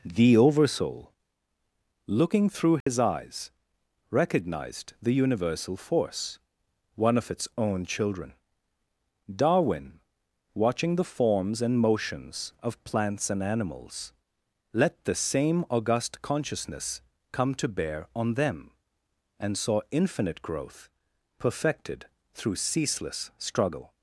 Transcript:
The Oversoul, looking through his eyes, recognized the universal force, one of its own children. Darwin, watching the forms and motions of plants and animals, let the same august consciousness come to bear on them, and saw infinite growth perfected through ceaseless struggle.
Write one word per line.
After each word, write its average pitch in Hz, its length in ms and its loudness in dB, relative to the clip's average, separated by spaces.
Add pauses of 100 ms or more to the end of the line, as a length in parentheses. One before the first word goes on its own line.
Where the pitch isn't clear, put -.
The 117 320 6
Oversoul, 117 760 4 (960)
looking 175 420 2
through 165 280 2
his 131 200 -2
eyes, 82 540 -2 (580)
recognized 87 920 -2
the 117 140 0
universal 98 640 0
force, - 640 -4 (560)
one 117 240 2
of - 100 -6
its - 260 -6
own 98 300 -2
children. 95 480 -4 (1000)
Darwin, 107 680 2 (560)
watching 123 400 2
the 175 80 0
forms 107 580 0
and 120 180 2
motions 104 760 0 (100)
of 117 200 -6
plants 104 460 -2
and 98 140 -2
animals, 95 680 -6 (640)
let 139 320 2
the 92 100 0
same 160 540 0
august 117 540 0
consciousness - 800 -6 (280)
come 131 220 0
to 131 140 -4
bear 82 480 -4
on 117 180 0
them, 117 380 -2 (640)
and 101 200 -4
saw 107 240 0 (100)
infinite 139 500 -2
growth - 460 -10 (520)
perfected - 680 -4 (280)
through 98 220 -4
ceaseless - 840 -4
struggle. 82 540 -4 (120)